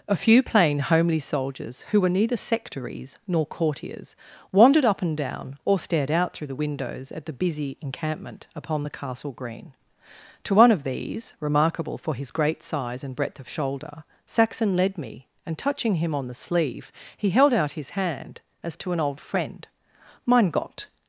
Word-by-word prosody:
A 205 - +3
few 225 +6 +7
plain 175 - +4
homely 165 +2 +3
soldiers, 135 -4 -5
who 210 -1 +5
were 185 - +3
neither 215 +7 +2
sectaries 140 - -5
nor 165 -4 +1
courtiers, 155 -1 -4 0.4
wandered 260 +10 +8
up 210 -6 +2
and 165 -3 0
down, 140 -1 -6
or 200 - +3
stared 160 -5 -1
out 175 +3 +1
through 150 - -8
the 135 +1 -6
windows 145 -2 -5
at 160 -1 -10
the 160 - -5
busy 150 -2 -3
encampment 155 +2 -6
upon 150 0 -3
the 150 - -5
Castle 140 0 -7
Green. 125 +5 -10 0.7
To 195 - 0
one 230 +3 +10
of 165 -10 0
these, 135 - -5
remarkable 150 +3 +1
for 155 -4 -4
his 135 +1 -8
great 155 0 0
size 130 -3 -4
and 130 -2 -7
breadth 145 +1 -4
of 130 - -14
shoulder, 145 +1 -5 0.2
Saxon 225 -3 +2
led 190 +1 +1
me, 135 -3 -10 0.2
and 160 -1 -5
touching 270 -8 0
him 165 -1 -1
on 135 -3 -3
the 125 - -9
sleeve, 155 0 -2 0.3
he 200 -3 0
held 275 +6 +6
out 150 -11 +2
his 145 -2 -8
hand 180 -6 -4 0.2
as 170 -2 -5
to 180 - -3
an 165 - 0
old 145 -1 -2
friend. - - -5 0.6
'Mein 240 -6 +5
Gott! - - -4
155 Hz, 180 wpm, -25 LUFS, 140-190 Hz, 0.7 s, one